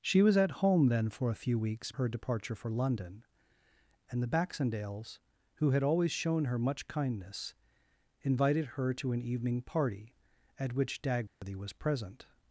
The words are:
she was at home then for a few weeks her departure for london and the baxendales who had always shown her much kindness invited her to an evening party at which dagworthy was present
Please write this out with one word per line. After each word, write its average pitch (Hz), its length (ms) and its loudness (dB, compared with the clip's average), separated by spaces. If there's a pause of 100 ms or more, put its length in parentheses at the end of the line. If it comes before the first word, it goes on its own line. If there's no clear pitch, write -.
she 190 200 4
was 208 120 6
at 190 260 2
home 185 260 6
then 113 220 4
for 120 200 -2
a 110 120 -4
few 120 180 0
weeks 110 320 -4
her 127 180 -2
departure 113 460 -4
for 113 160 -6
london 110 560 -2 (840)
and 120 120 -2
the 123 60 -2
baxendales 113 920 -2 (380)
who 147 160 4
had 135 100 4
always 165 280 2
shown 165 360 0
her 120 120 0
much 131 300 -2
kindness 110 680 -4 (680)
invited 139 420 4
her 127 300 -2
to 127 180 -2
an 120 80 0
evening 120 400 -2
party 113 540 -4 (440)
at 131 140 -4
which 131 300 -2
dagworthy 113 520 -4
was 98 200 -8
present 123 520 -6 (240)